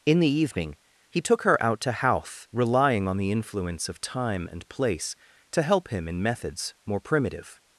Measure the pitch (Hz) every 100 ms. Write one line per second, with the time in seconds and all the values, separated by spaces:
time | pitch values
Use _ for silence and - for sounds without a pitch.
0 | - 165 160 147 156 - 78 73 _ _
1 | _ 175 - 233 208 160 117 110 127 113
2 | 131 92 - - - 113 120 123 139 110
3 | 95 95 98 110 107 104 90 85 - 87
4 | - 131 120 95 85 85 - - 131 82
5 | - - - _ _ - 151 196 - 101
6 | 82 87 107 120 78 76 - - - 101
7 | - 156 113 80 - - _